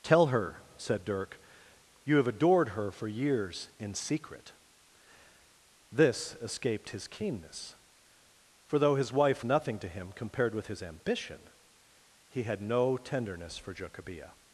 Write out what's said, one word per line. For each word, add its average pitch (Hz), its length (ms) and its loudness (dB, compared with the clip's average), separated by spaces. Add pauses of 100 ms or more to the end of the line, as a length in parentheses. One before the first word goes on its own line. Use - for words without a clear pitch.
Tell 160 240 8
her," 107 340 -2 (160)
said 101 280 -2
Dirk," 98 340 -4 (640)
you 143 120 2
have 135 120 6
adored 151 420 4
her 101 220 -4
for 110 160 -8
years 107 720 -2
in 104 160 -6
secret." - 600 -8 (1400)
This 127 440 4
escaped 110 540 -4
his - 180 -10
keenness, - 680 -8 (920)
for 147 140 0
though 143 160 6
his 123 180 -2
wife 139 320 4
nothing 127 360 0
to 95 80 -8
him 90 220 -10
compared 113 440 -2
with 107 120 -4
his 101 140 -8
ambition, 85 680 -8 (800)
he 123 140 -4
had 104 200 -4
no 123 340 2
tenderness 95 640 -6
for 95 160 -12
Jacobea. 85 600 -12 (180)